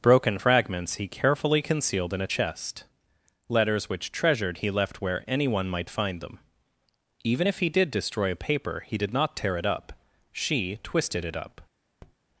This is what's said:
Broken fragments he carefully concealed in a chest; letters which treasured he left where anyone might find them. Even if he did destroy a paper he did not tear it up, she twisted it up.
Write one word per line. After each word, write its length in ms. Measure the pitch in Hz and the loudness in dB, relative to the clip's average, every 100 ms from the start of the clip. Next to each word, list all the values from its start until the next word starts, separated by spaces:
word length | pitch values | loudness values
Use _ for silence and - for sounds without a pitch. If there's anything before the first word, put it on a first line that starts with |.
Broken 380 | 120 127 120 98 | 10 8 6 2
fragments 580 | 123 127 110 90 87 - | 6 6 4 -4 -4 -6
he 120 | 101 | -6
carefully 540 | - 135 147 151 151 | 0 2 2 2 0
concealed 520 | - 156 - 98 87 | 2 -2 0 -2 -2
in 80 | 95 | -2
a 60 | |
chest; 600 | 95 - 90 - - - - _ _ _ _ _ - | -2 -2 -2 -4 -12 -12 -20 _ _ _ _ _ 0
letters 400 | 117 107 107 - | 2 4 0 -2
which 220 | 90 - | -6 -6
treasured 480 | - 165 127 95 90 | 0 2 2 -2 -2
he 100 | 104 | -2
left 320 | 98 98 - | 0 -2 -2
where 240 | 95 90 - | -4 -4 -2
anyone 420 | 135 139 104 92 | -2 0 0 0
might 200 | 90 85 | -4 -4
find 320 | - 101 87 | -4 -4 -4
them. 180 | 82 - _ _ _ _ _ _ _ _ | -10 -14 _ _ _ _ _ _ _ _
Even 260 | 113 127 190 | -2 2 0
if 140 | - | 0
he 80 | 170 | 0
did 220 | 185 175 | 2 2
destroy 420 | 110 - - 98 | 0 -2 -2 0
a 40 | 87 | -2
paper 480 | - 147 - 82 - | -2 -2 -2 -8 -4
he 120 | 104 | -4
did 140 | 101 | -2
not 240 | 123 151 - | 0 -2 -2
tear 200 | 104 87 | -2 0
it 80 | |
up, 280 | 98 90 - - _ _ _ | -2 -2 -6 -20 _ _ _
she 460 | - - 143 90 104 | -10 -4 -2 -2 -8
twisted 420 | - 170 - - | -2 -2 -2 -4
it 120 | 85 80 | -4 -6
up. 240 | - - - _ _ _ - _ _ _ | -10 -16 -20 _ _ _ -20 _ _ _